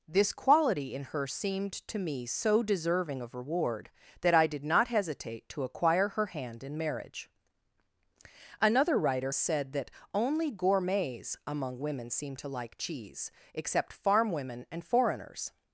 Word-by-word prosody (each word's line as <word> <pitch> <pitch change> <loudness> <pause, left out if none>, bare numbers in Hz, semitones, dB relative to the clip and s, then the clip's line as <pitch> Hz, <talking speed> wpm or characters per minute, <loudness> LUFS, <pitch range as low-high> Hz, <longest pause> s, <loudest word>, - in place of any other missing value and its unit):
This 200 +5 +4
quality 270 - +4
in 140 +1 -6
her 140 +1 -3
seemed 195 +6 -2
to 215 - -4
me 145 -9 -4
so 215 - +3
deserving 170 - 0
of 120 -1 -9
reward 125 -2 -3 0.3
that 175 -1 +4
I 160 -1 +8
did 145 -2 -7
not 165 +10 +5
hesitate 155 - -3
to 145 - -5
acquire 170 +9 +2
her 215 +1 -1
hand 125 -9 -8
in 140 +3 -7
marriage. 155 -2 -5 1.3
Another 255 - +5
writer 130 +1 0
said 145 -2 +1
that 140 -3 -4 0.2
"only 290 +9 +1
gourmets 185 - 0
among 135 -4 -4
women 135 -5 -5
seem 140 0 -2
to 140 - -8
like 125 -4 -7
cheese, 125 - -5 0.2
except - - 0
farm 210 +2 +3
women 130 -6 -5
and 170 0 -8
foreigners." 245 +7 0
160 Hz, 150 wpm, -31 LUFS, 135-200 Hz, 1.3 s, I